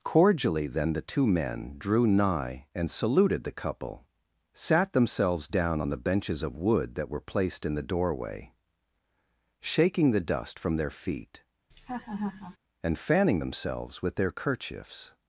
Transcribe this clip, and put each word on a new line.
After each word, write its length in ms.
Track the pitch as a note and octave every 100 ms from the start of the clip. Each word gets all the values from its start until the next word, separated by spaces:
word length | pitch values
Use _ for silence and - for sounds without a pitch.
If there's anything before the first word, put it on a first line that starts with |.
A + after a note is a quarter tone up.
Cordially 600 | - D#3+ G3 E3 G#2+ D#2 D2
then 260 | C#2+ D#2
the 80 | D#2
two 260 | - - B2+
men 500 | F2 C2+ A#1 A1+ C#2+
drew 280 | F#2+ A2 A#2
nigh, 600 | G2 G2+ E2 B1+ C2 -
and 160 | F#2+ E2+
saluted 540 | - A2+ D3 G3 D#2+
the 80 | C#2+
couple; 540 | - D#2+ - A#1+ G#1 _ _ _ _ _
Sat 400 | - - D#3+ G3
themselves 520 | C3+ A#2 - F#2+ F2 -
down 360 | F#2+ E2+ D#2+
on 100 | D2
the 60 | C2+
benches 480 | F2+ G2 - D#2
of 120 | D2+ C2
wood 380 | F#2 G#2+ B1
that 160 | B1 C#2+
were 100 | C#2+
placed 460 | - G#2+ F#2+ - D#2+
in 80 |
the 80 | D2
doorway, 680 | C#2 F2 F2+ C2+ A1+ G#1 A1 _ _ _ _ _ _ _ _ _ _ _
Shaking 520 | - - F3+ F#3+ D3
the 80 | G#2
dust 400 | E2 C#2+ - -
from 160 | F2+ D#2+
their 140 | C#2+
feet, 520 | - - C#2 A1 - _ _ _ - - B3 A#3 G3+ G3+ G3 F#3 - _ _
and 120 | E2 D#2
fanning 440 | - F3 G3 F2+
themselves 640 | C2+ C2+ - B1 B1 -
with 140 | F2+ -
their 140 | F#2
kerchiefs. 840 | - - B2 - G1+ - - - _